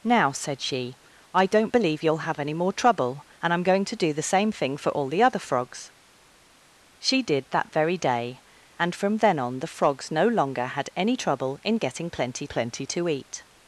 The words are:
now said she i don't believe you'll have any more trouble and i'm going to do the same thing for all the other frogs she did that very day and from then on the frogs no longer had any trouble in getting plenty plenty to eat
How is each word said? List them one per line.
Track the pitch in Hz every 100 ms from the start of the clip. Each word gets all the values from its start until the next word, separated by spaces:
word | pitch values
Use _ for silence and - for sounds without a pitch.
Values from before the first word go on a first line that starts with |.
now | 220 240 143
said | 139 - 139
she | - 131 123 127 - - -
i | 180
don't | 190 214 220
believe | 247 185 151
you'll | 160 156 156
have | 151
any | 147
more | 156 180
trouble | - 247 196 127 143 - -
and | 170
i'm | 170
going | 180 190
to | 196 226
do | 165
the | 151
same | - 185 214
thing | - 131 143
for | 160
all | - 135
the | 165
other | 254 208
frogs | - 127 123 - - _ _ _ _ _ _ _ _ _ _ _
she | - 262
did | 240 139 131
that | 170 -
very | 160 156 180
day | 147 120 120 127 - - - -
and | 175 -
from | 202 220
then | 220 160
on | 123 127
the | 160
frogs | - 160 135 -
no | 156 208
longer | 214 139 127 123
had | 139 - -
any | 202 254
trouble | - 139 131 139
in | - 220
getting | 135 - 170
plenty | - 123 - 147
plenty | 143 117 - 139
to | 175 175
eat | 139 - - - _